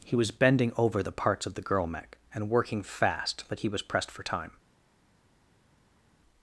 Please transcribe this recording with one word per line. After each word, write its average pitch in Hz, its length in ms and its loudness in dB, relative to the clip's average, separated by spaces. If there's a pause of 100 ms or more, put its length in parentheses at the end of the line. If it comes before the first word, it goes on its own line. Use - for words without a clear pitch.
He - 100 -2
was 117 160 2
bending 127 460 6
over 110 240 2
the 107 100 -4
parts - 340 -2
of 92 100 -8
the - 60 -8
girl 92 260 0
mech 80 300 -10 (160)
and 107 160 -6
working 113 340 0
fast, - 640 -2
but - 120 -8
he 113 80 -2
was 101 140 -2
pressed - 280 -4
for - 120 -16
time. 85 300 -6 (1900)